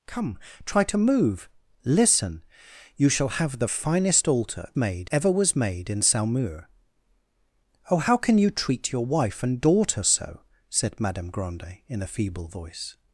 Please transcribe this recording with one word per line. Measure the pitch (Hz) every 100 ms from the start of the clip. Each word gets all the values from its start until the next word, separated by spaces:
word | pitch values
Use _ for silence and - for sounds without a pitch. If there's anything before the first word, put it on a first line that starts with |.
| -
Come, | 240 170 95 - -
try | - 208
to | 196 208
move! | 220 269 135 95 - _ _ _
Listen! | 120 165 233 - 95 80 - - - - -
you | - 139
shall | - 139
have | - 160 127
the |
finest | 120 - 151 175 190 - -
altar | 127 107 - 87 139
made | 110 90 90
ever | 147 190
was | 185 196 143
made | 107 90 90
in | 104
Saumur." | 104 117 110 123 113 78 - _ _ _ _ _ _ _ _ _ _ _ -
"Oh, | 175
how | 147 240
can | - 214
you | 202
treat | - - 127 -
your | 123 120
wife | 160 113 -
and | 123 123
daughter | 151 196 208 -
so!" | 92 - 80 80 _ _ _
said | - 110 -
Madame | 107 92 87
Grandet | 101 92 85 85 92 _
in | 113
a | 95
feeble | - 101 87 82
voice. | 92 85 - - - _